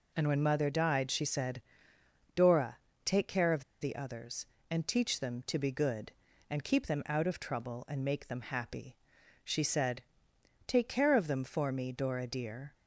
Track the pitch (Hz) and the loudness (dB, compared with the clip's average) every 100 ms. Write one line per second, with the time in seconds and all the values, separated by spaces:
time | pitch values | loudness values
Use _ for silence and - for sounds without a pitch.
0 | _ - 147 143 151 151 147 151 165 139 | _ -2 2 4 4 4 2 2 2 2
1 | 131 - 147 - 127 123 _ _ _ _ | 0 -2 0 0 -2 -6 _ _ _ _
2 | _ _ _ - 180 165 120 - _ _ | _ _ _ 6 6 6 2 -8 _ _
3 | - 196 - 202 170 156 - _ 143 - | 0 0 0 2 2 2 -2 _ -6 -4
4 | 131 117 120 - - _ _ 165 156 240 | -6 -8 -8 -10 -12 _ _ -2 0 0
5 | 240 - 127 120 - 151 139 127 147 110 | 0 -2 -2 -4 -4 -2 -2 0 0 0
6 | - _ _ _ _ 147 - 269 - 147 | -8 _ _ _ _ -6 0 0 2 -4
7 | - 151 175 170 - 123 123 120 - 143 | 0 0 0 -4 -6 -6 -4 -10 -6 -4
8 | 139 143 - 123 117 127 120 123 120 - | -2 -2 -4 -10 -4 -6 -6 -10 -12 -20
9 | _ _ - _ - - 147 156 127 120 | _ _ -20 _ -6 -2 2 2 2 -2
10 | _ _ _ _ _ _ - 247 233 - | _ _ _ _ _ _ 0 2 2 2
11 | 285 262 156 135 127 - 143 131 127 123 | 4 4 4 -2 -2 -2 0 -2 -4 -2
12 | 131 127 123 127 117 113 143 _ | -2 -2 -4 -6 -6 -8 -12 _